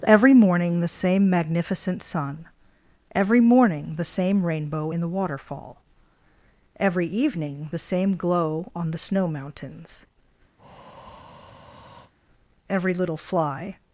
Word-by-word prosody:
Every 225 +5 +8
morning 175 -7 +5
the 170 - -1
same 190 +3 +3
magnificent 175 +2 -1
sun; 160 -1 -5 0.7
every 215 +5 +3
morning 235 - +4
the 175 - -3
same 190 +3 +1
rainbow 155 -2 -4
in 165 +1 -5
the 170 - -4
waterfall; 180 -7 -8 1.0
every 185 -3 0
evening 160 - -4
the 170 - -5
same 190 +3 +1
glow 170 -2 -3
on 170 -2 -5
the 165 - -6
snow 195 +2 +1
mountains. 145 -2 -11 2.7
Every 190 -1 -1
little 180 -3 -4
fly 165 +2 -4
175 Hz, 110 wpm, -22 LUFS, 160-195 Hz, 2.7 s, Every